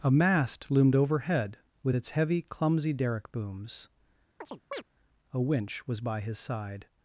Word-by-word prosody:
A 135 - +4
mast 150 -2 +4
loomed 135 -1 +7
overhead, 140 - +1 0.2
with 130 -2 +2
its 125 -1 -1
heavy, 160 +3 +1
clumsy 155 0 0
derrick 120 -6 -3
booms. 105 -1 -8 1.4
A 130 - -2
winch 125 -6 -1
was 120 -4 -3
by 110 -3 -3
his 110 +1 -6
side. 105 -4 -7
130 Hz, 135 wpm, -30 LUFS, 110-155 Hz, 1.4 s, loomed